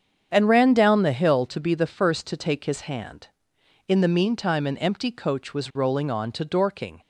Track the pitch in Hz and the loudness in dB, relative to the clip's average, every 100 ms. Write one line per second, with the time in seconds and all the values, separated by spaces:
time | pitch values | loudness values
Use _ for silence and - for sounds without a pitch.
0 | _ _ _ 202 208 226 254 233 214 214 | _ _ _ 0 4 4 4 6 4 4
1 | 180 127 170 135 123 156 160 165 165 - | 2 2 2 2 0 -4 -2 0 -2 0
2 | 180 156 - 156 - 147 - 143 - 131 | -2 -2 -6 -8 -4 -4 -4 -6 -6 -10
3 | 101 - - _ _ _ _ _ - 190 | -10 -16 -20 _ _ _ _ _ -2 2
4 | 180 175 196 233 190 160 143 139 175 202 | 2 2 0 -2 -2 -2 -2 -2 -4 -2
5 | 254 - 160 135 - 143 127 139 131 135 | -8 -4 -4 -4 -6 -8 -8 -2 -2 0
6 | 147 110 110 - 156 180 196 - 98 82 | -2 -4 -6 -8 -4 -2 -2 -4 -14 -12